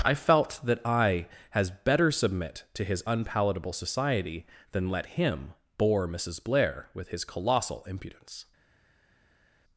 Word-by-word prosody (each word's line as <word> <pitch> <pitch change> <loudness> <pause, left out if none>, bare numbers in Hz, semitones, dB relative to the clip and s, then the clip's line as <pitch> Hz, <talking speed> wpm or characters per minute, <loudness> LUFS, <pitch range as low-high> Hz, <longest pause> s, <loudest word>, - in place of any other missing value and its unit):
I 135 - +5
felt 155 +1 +4
that 120 -1 +1
I 105 -8 +3 0.2
has 100 -4 +1
better 135 - +4
submit 95 - -1
to 105 - -3
his 95 -2 -2
unpalatable 100 -5 -1
society 90 - -2 0.3
than 95 -1 -1
let 90 -3 -2
him - - -2 0.2
bore 105 -3 +3
Missus 85 0 -5
Blair - - +1
with - - -10
his - - -4
colossal - - -1
impudence. 95 0 -12
100 Hz, 130 wpm, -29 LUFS, 90-120 Hz, 0.3 s, I